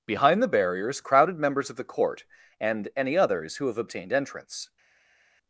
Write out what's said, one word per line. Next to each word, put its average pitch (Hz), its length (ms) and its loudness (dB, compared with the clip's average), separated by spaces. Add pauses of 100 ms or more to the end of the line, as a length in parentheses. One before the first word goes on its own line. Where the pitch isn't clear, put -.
Behind 143 340 4
the 254 60 2
barriers 101 520 0
crowded 156 380 4
members 139 320 -2
of 123 60 -12
the 127 80 -10
court - 420 -2 (340)
and 110 360 -2
any 135 220 -2
others 95 400 0
who 143 100 -4
have 107 100 -4
obtained 95 340 -8
entrance. - 600 -6 (800)